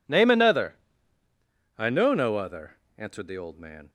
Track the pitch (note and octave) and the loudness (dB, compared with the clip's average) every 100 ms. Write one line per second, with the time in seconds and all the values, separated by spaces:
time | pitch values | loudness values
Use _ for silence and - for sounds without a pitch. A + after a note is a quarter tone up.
0 | - D#3 A#3+ A#3 A3+ D3+ F2 _ _ _ | 0 4 4 6 4 2 -4 _ _ _
1 | _ _ _ _ _ _ _ - A2+ C3+ | _ _ _ _ _ _ _ -6 -2 0
2 | C4 A#3+ A#2+ G#2 F#2 E2 D#2 _ _ _ | 0 2 0 -2 -6 -12 -16 _ _ _
3 | G#2 - F#2 F#2 E2+ D#2 D#2+ D#2 D2 | -14 -12 -12 -10 -12 -14 -18 -18 -20